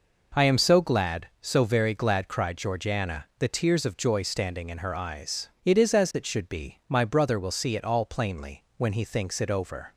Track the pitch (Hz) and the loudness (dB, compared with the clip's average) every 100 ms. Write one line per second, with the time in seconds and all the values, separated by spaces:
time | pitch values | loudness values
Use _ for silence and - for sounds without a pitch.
0 | _ _ _ - 139 131 - 175 170 117 | _ _ _ 2 4 4 6 6 6 0
1 | 90 82 - _ - 147 113 117 110 104 | 0 -4 -10 _ 0 2 4 2 2 0
2 | 113 98 95 - 90 87 107 92 107 104 | 2 0 0 -4 -4 -4 -6 -4 -2 -2
3 | 92 78 - _ 123 - 170 170 123 - | -2 -6 -12 _ -4 0 2 2 0 -2
4 | 127 104 98 - 92 87 85 87 95 90 | 0 0 0 -2 -4 -4 -8 -6 -6 -4
5 | 90 76 - - - _ - 190 226 214 | -6 -8 -8 -8 -10 _ 2 4 6 4
6 | 185 - - 117 87 82 69 - _ 131 | 2 -2 -4 -4 -4 -8 -10 -16 _ 0
7 | 113 147 147 107 92 - 135 107 110 117 | 2 2 2 0 -2 -4 -4 -4 0 -2
8 | 107 - 110 82 71 69 _ _ 117 101 | -2 -2 -4 -4 -12 -16 _ _ -2 0
9 | 104 117 92 - 110 98 90 - - | -2 -4 -4 -4 -2 -2 -2 -10 -12